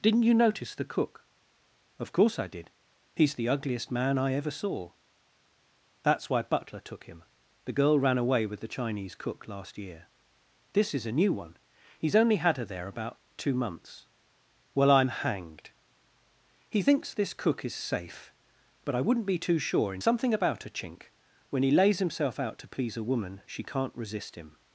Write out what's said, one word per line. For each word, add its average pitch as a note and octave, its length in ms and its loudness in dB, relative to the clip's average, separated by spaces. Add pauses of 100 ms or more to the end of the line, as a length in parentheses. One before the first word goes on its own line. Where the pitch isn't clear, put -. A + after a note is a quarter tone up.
"Didn't A3+ 220 4
you A#3 100 6
notice A3+ 420 2
the B2 100 -4
cook?" - 420 -4 (720)
"Of A#2+ 120 -8
course G#3+ 280 4
I G2 80 -4
did. F2 240 -12 (440)
He's D3 200 2
the A#2 120 -2
ugliest C3 440 -2
man C3 260 0
I C3+ 160 0
ever C#3+ 160 -2
saw." B2 440 -6 (1080)
"That's D3+ 260 0
why B2 140 2
Butler - 380 -4
took - 240 -14
him. E2 200 -18 (420)
The B2 80 -6
girl C#3+ 260 4
ran B2+ 180 4
away A#2+ 300 2
with G#2 140 -8
the A2 60 -8
Chinese G#2+ 460 -6
cook - 340 -8
last G2 300 -10
year. F2 300 -12 (680)
This G#3 220 2
is A2+ 100 -4
a A2 60 -2
new F3 200 4
one. F2+ 260 -6 (420)
He's D#3 160 0
only A3 220 6
had D#3+ 200 2
her B2 80 -4
there F#2 220 -8
about A2 320 -8 (180)
two - 160 0
months." A#2 540 -4 (680)
"Well, C#3 160 6
I'm C3+ 200 6
hanged." F#2 600 -6 (1000)
"He G#3 140 0
thinks C#4 320 4
this - 220 -2
cook - 280 0
is A#2+ 120 -6
safe. - 580 -8 (500)
But C3+ 120 -2
I A#2+ 60 2
wouldn't G#3+ 260 0
be F#3 100 0
too E3+ 220 0
sure A#2 340 0
in F#2 80 -6
something A#3 340 0
about F3 320 -2
a - 40 -10
Chink, - 420 -12 (400)
when C3 100 0
he C3+ 80 2
lays F#3+ 300 4
himself D3+ 400 -2
out A#2 180 -4
to - 100 -16
please A#2+ 300 -6
a A2+ 60 -6
woman G#2 420 -4
she - 160 -10
can't C3+ 340 -6
resist G#2 380 -8
him." D#2 240 -16 (160)